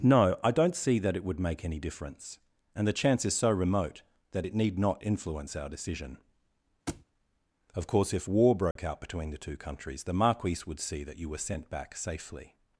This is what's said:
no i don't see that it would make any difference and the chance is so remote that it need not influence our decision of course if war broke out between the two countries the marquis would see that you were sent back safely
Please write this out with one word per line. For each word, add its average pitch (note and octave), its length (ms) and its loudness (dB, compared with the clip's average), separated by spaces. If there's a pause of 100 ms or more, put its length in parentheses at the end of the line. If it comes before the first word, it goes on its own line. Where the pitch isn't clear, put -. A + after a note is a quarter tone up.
no A#2+ 400 8
i A#2+ 80 4
don't E3+ 240 4
see A#2+ 240 2
that F#2+ 160 2
it F2+ 80 -4
would F2+ 160 -4
make E2+ 240 -2
any D#2+ 160 -4
difference D2+ 600 -10 (360)
and G#2 120 2
the G#2 60 2
chance C3 320 4
is G2+ 100 0
so A#2 140 4
remote F#2 520 2 (300)
that F#2 160 -2
it F#2 80 -6
need G#2+ 260 2
not G2+ 260 0
influence D#2+ 500 -4
our C#2+ 140 -6
decision C#2+ 480 -8 (1600)
of F2+ 140 -4
course G2 240 2
if F#2 160 -4
war A2+ 280 6
broke F2 280 -2
out D#2 180 -6
between D#2 300 -8
the D2 80 -10
two D2+ 180 -10
countries C#2+ 480 -10
the F2+ 100 -4
marquis G2+ 520 2
would D#2+ 140 -10
see D2 240 -8
that D2+ 140 -14
you D#2+ 100 -8
were D2+ 100 -8
sent D#2+ 300 -8
back - 260 -10
safely - 640 -10 (240)